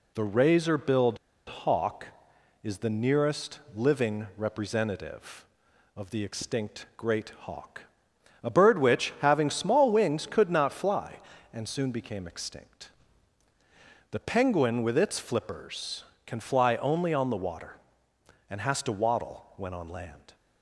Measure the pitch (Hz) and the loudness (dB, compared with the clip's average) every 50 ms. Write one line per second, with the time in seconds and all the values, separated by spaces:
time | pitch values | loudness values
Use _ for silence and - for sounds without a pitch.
0 | _ _ _ 113 110 104 98 120 131 156 170 170 160 170 160 139 - - 131 131 | _ _ _ -4 -4 0 4 4 6 6 6 4 4 2 0 0 2 2 4 4
1 | 127 120 110 - _ _ _ _ _ - - - - 156 120 85 80 104 - - | 4 2 2 -2 _ _ _ _ _ -18 -16 -6 0 0 2 2 0 -2 -4 -6
2 | - - - - _ _ _ _ _ _ _ _ - 110 101 - - 113 110 107 | -18 -18 -20 -20 _ _ _ _ _ _ _ _ -8 -8 -8 -4 -2 -2 -2 0
3 | 117 131 143 147 147 147 147 - - - - - - - 98 104 117 143 151 131 | 0 2 2 2 2 0 0 -4 -8 -12 -14 -18 -20 -14 -8 0 2 2 2 2
4 | 123 110 107 107 107 101 - - 107 107 - - 107 95 - 110 110 110 95 87 | 0 -2 -2 -4 -8 -10 -8 -4 -4 -4 -2 -4 -6 -2 0 0 0 0 -2 -6
5 | 80 73 58 55 - - - - - _ _ _ _ _ _ _ _ _ _ 101 | -8 -12 -12 -14 -16 -18 -18 -20 -20 _ _ _ _ _ _ _ _ _ _ -14
6 | 101 90 - 110 101 95 - - - - - 117 107 104 - - - - _ - | -12 -6 -4 -4 -4 -4 -6 -10 -6 -4 -4 -4 -4 -6 -10 -16 -18 -18 _ -6
7 | - 113 110 110 104 - - - - - 82 69 - - _ - - _ _ _ | -2 0 0 0 -2 -8 -18 -14 -12 -10 -10 -10 -12 -16 _ -20 -20 _ _ _
8 | _ _ _ _ _ - _ _ - 117 104 170 190 220 240 175 135 120 123 - | _ _ _ _ _ -20 _ _ -10 2 6 8 8 8 6 6 4 4 4 4
9 | - - - - - 143 147 147 156 143 - - - 180 233 294 285 247 202 220 | 0 -6 -4 2 4 4 4 4 2 0 -2 -2 0 2 4 4 4 6 4 2
10 | 214 160 143 156 - - - 226 214 175 175 160 143 131 - - - 190 202 135 | 2 2 0 -4 -6 -2 2 2 2 4 4 2 2 2 -2 -2 -2 -2 -2 -2
11 | 78 - - - - - - - - _ - 117 110 - - 143 135 131 120 117 | -4 -8 -16 -18 -20 -20 -20 -20 -20 _ -12 -10 -10 -8 -4 -4 -4 -4 -4 -6
12 | - - 107 101 90 85 - - - - - - - _ _ _ - - _ _ | -8 -8 -10 -10 -10 -12 -12 -12 -12 -12 -12 -16 -20 _ _ _ -20 -20 _ _
13 | _ _ _ _ _ _ _ _ _ _ _ _ _ _ _ - - - - _ | _ _ _ _ _ _ _ _ _ _ _ _ _ _ _ -20 -20 -20 -20 _
14 | _ _ - 110 _ - - 226 262 269 220 165 131 117 113 123 113 113 117 143 | _ _ -10 -8 _ 0 2 4 4 4 4 4 4 4 2 2 0 2 2 2
15 | 202 - - - - - 117 110 - - 90 76 - - - - - - - - | 2 0 -2 -10 -6 -2 -2 -2 -2 -4 -12 -12 -12 -12 -12 -12 -10 -10 -12 -12
16 | - - _ _ _ - 131 113 - - 139 127 123 123 117 113 - 135 151 170 | -14 -20 _ _ _ -10 -10 -10 -6 0 2 4 4 4 2 2 0 0 0 0
17 | 180 170 156 139 131 127 117 92 95 90 82 85 - - - - _ _ _ _ | 0 0 0 0 0 0 -2 -2 -4 -6 -6 -8 -14 -18 -18 -20 _ _ _ _
18 | _ _ _ _ _ - - _ _ _ 98 101 104 139 139 - - 131 107 95 | _ _ _ _ _ -20 -20 _ _ _ -10 -4 -2 -2 -2 -2 -2 -4 -2 0
19 | 110 113 120 107 82 - - - - - - - 101 90 90 87 85 82 87 90 | 2 2 2 0 -2 -6 -12 -16 -18 -20 -12 -10 -10 -8 -8 -8 -10 -10 -10 -12
20 | 87 85 71 69 _ - - _ _ _ _ _ | -12 -14 -16 -20 _ -20 -20 _ _ _ _ _